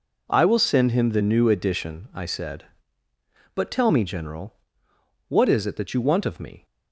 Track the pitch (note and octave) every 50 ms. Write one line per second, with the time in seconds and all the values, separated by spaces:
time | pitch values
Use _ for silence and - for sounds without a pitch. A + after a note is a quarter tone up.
0 | _ _ _ _ _ - - A#2+ D#3 F#3+ A3+ A3+ - - - C3 B2+ B2 A#2 B2
1 | A#2+ A#2 G#2+ G#2+ G2+ G#2 A2 A#2 A#2+ A2+ G#2+ F2+ - G2 F2 - - E2 D#2+ E2
2 | G2 - - - F2+ E2 - - F2 D2+ C#2+ C#2 - _ _ _ _ _ _ _
3 | _ _ _ _ _ _ _ _ _ _ _ - F#3+ - - - B3 A3+ F3 B2
4 | G2+ E2+ - E2+ D#2+ D2+ D#2 D#2+ F#2 A2 _ _ _ _ _ _ _ _ _ _
5 | _ _ _ _ _ _ C3+ F#3 B3+ A#3 D3 A2 F#2+ G#2 - - G2+ - - B2+
6 | A#2 C3+ D#3+ G3+ - A2+ E2+ - E2+ B1 G1+ - _ _ _ _ _ _